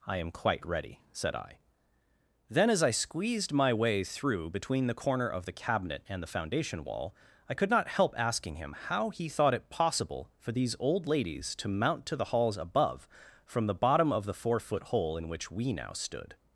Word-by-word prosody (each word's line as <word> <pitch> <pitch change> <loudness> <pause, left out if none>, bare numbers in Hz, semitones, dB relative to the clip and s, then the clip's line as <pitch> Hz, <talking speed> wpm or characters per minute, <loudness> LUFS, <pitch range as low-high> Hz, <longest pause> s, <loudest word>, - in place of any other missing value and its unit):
"I 95 - -2
am 85 -2 -4
quite - - 0
ready," - - -5
said - - -2
I. - - -10 0.9
Then 200 +9 +6
as 205 -6 +4
I - - +7
squeezed 185 - 0
my 135 -2 +5
way 110 -4 +3
through 95 - -2
between 130 +8 -1
the 120 - 0
corner 130 -2 +1
of 90 -5 -5
the 90 - -6
cabinet 100 -1 -2
and 95 -3 -6
the 80 - -11
foundation 80 -2 -2
wall, - - -7 0.3
I - - -3
could 200 - +1
not 230 -3 +5
help 185 -9 +3
asking 115 -9 0
him 75 -2 -10
how 175 - -2
he 170 -4 -6
thought 145 -2 +5
it 120 - -3
possible 165 -1 0
for - - -5
these 125 -1 0
old 155 +10 +1
ladies 145 - -1
to - - -5
mount 100 0 +1
to - - -2
the - - -3
halls 115 -3 +3
above 85 +2 +1 0.4
from 120 -3 -1
the 100 - 0
bottom 145 - +5
of 110 -6 0
the 100 - -3
four 115 +2 0
foot - - -5
hole 80 0 0
in 80 0 -7
which 80 -1 -7
we 115 +9 -2
now 110 - -6
stood. - - -6
120 Hz, 205 wpm, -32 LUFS, 95-145 Hz, 0.9 s, I